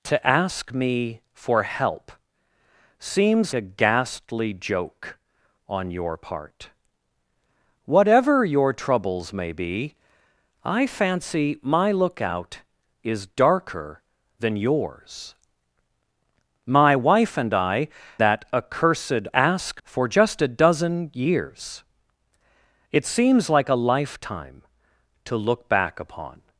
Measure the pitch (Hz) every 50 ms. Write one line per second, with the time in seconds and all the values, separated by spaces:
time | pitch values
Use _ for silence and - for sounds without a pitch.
0 | _ - 147 - - 139 131 156 180 185 - - - - 123 127 127 127 123 120
1 | 120 117 113 110 _ _ _ - - - 120 110 101 - - - 135 104 80 -
2 | _ - - _ _ _ _ _ _ _ _ _ _ _ _ _ _ _ _ _
3 | - - - 196 202 214 220 226 214 - - 123 104 92 95 - 113 107 113 123
4 | 131 - - - _ - 120 113 113 110 101 90 - - 101 90 87 80 _ _
5 | - - - _ _ _ _ _ _ _ _ _ _ - 101 95 92 90 87 90
6 | 87 85 80 78 - - 92 78 76 76 _ _ - - _ _ _ _ _ _
7 | _ _ _ _ _ _ _ _ _ _ _ _ _ _ _ _ _ - 143 190
8 | 202 208 220 254 247 285 285 269 233 165 143 143 139 135 127 - - - 127 117
9 | 92 98 92 90 85 - 101 95 90 85 82 80 90 87 90 107 135 151 _ _
10 | _ _ _ _ _ _ _ _ _ _ _ _ _ - 180 233 277 262 - -
11 | 208 185 185 180 - - - 160 147 147 151 - - 135 156 170 190 214 202 185
12 | 185 175 - - 113 90 87 87 87 _ - - _ _ _ _ _ _ _ _
13 | _ 113 113 104 98 95 _ - 127 151 180 185 - - - 85 76 76 78 _
14 | _ _ _ _ _ _ _ _ 117 113 107 101 104 123 151 147 107 76 64 -
15 | _ - - - - - _ _ _ _ _ _ _ _ _ _ _ _ _ _
16 | _ _ _ _ _ _ _ _ _ _ _ _ _ 120 131 143 147 147 143 135
17 | 117 147 190 220 233 - - 156 123 110 107 95 92 92 98 120 151 - - -
18 | - - - - 110 104 107 - - _ - 123 - _ - - - 165 160 -
19 | - - 139 113 98 - - 131 131 160 185 180 - - - - _ - - 131
20 | 127 117 - 196 214 214 - - 156 131 120 - 156 170 170 147 170 170 170 170
21 | 175 147 _ 123 127 160 180 127 80 - - - - - - - _ _ _ _
22 | _ _ _ _ _ _ _ _ _ _ _ _ _ _ _ _ _ _ - 151
23 | 147 - - - 240 254 262 240 - - 156 143 131 - 135 120 120 123 123 139
24 | 147 - - - - - 104 85 71 65 64 - _ _ _ _ _ _ _ _
25 | _ _ _ _ _ - 127 110 104 110 120 - _ _ 110 98 92 80 - -
26 | 85 - - - 78 65 64 - _ _ _